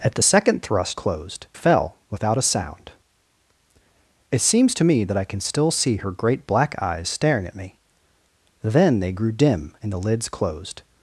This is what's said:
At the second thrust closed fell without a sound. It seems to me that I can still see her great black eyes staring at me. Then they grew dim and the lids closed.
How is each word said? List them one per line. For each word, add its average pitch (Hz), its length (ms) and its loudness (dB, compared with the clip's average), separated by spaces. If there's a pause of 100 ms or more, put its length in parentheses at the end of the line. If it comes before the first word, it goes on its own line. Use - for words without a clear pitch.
At 110 120 -2
the 120 80 0
second - 420 2
thrust - 380 -2
closed 85 580 -8
fell 85 460 2 (140)
without 107 260 -2
a 131 60 -2
sound. - 480 -6 (1400)
It - 100 0
seems 247 340 4
to - 80 0
me 156 200 4
that 98 140 0
I 95 80 0
can - 160 -6
still 151 300 0
see 117 260 0
her 98 140 -6
great 117 340 0
black 120 360 0
eyes 87 280 -4
staring 135 380 0
at - 80 -14
me. 92 220 -14 (840)
Then 123 380 4
they 92 120 -2
grew 110 200 -2
dim 110 500 2
and 107 100 -4
the 90 100 -4
lids 110 280 -2
closed. 85 540 -6 (200)